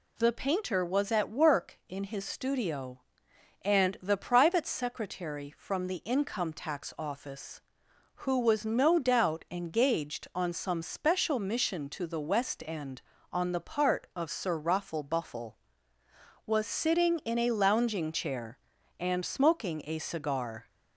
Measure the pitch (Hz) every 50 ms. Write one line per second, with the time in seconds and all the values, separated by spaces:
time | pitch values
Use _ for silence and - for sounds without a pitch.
0 | _ _ _ - 226 240 233 - - 269 311 440 415 - 233 185 180 175 180 202
1 | 202 196 226 214 - - 214 247 311 320 254 175 - - - _ _ _ 190 196
2 | 202 196 214 196 196 - - - - 262 277 262 226 170 151 139 131 127 127 -
3 | _ _ _ _ _ _ _ _ - _ _ _ - 202 208 196 190 185 196 -
4 | - 185 202 196 - - 247 240 277 339 - 349 - - - - 254 240 - -
5 | 220 190 - - 180 156 147 147 143 143 - _ - - 196 185 185 180 185 165
6 | _ 214 247 285 285 - - 202 175 160 156 - - 165 147 139 - - - -
7 | 156 147 139 - - 143 139 - - - - - _ _ _ _ _ _ _ _
8 | _ _ _ - - 269 269 254 233 233 220 208 220 220 226 240 269 311 349 339
9 | 240 247 254 240 208 165 156 165 - _ 170 175 175 165 165 220 254 285 240 165
10 | 147 147 - - - - _ 180 180 175 170 - - 196 175 165 160 - - -
11 | - 294 370 359 - - 294 233 196 190 220 247 - - 202 160 143 143 - -
12 | 185 160 170 156 147 151 190 226 254 - - - - - 165 156 147 135 131 127
13 | _ _ _ _ _ _ - 180 180 180 175 170 - - - 285 294 269 180 -
14 | - _ _ 175 170 151 - - - 190 170 156 151 165 180 202 - - - 156
15 | 143 143 160 165 160 - - 117 120 110 - _ _ _ _ _ _ _ _ _
16 | _ _ _ - - - - _ _ - 220 214 214 - - - - 311 330 339
17 | 349 339 339 311 _ 240 233 233 233 247 233 208 196 196 208 233 240 233 208 190
18 | 160 156 156 - - 156 135 123 117 110 117 _ _ _ _ _ _ _ _ -
19 | 175 180 180 180 180 - - - 269 311 330 330 - 185 156 156 - - 160 160
20 | - - - 160 143 151 139 131 123 117 110 110 - _ _ _ _ _ _